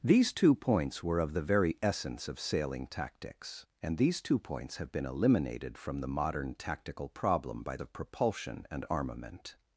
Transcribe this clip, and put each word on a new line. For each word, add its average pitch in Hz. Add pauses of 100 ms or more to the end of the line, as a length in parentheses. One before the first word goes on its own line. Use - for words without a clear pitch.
These 226
two 156
points 78
were 85
of 78
the 80
very 92
essence 95
of 69
sailing 67
tactics, - (160)
and 82
these 165
two 135
points -
have 73
been 69
eliminated 65
from 69
the 65
modern 71
tactical 76
problem 65
by 65
of 67
propulsion -
and 71
armament. 64 (200)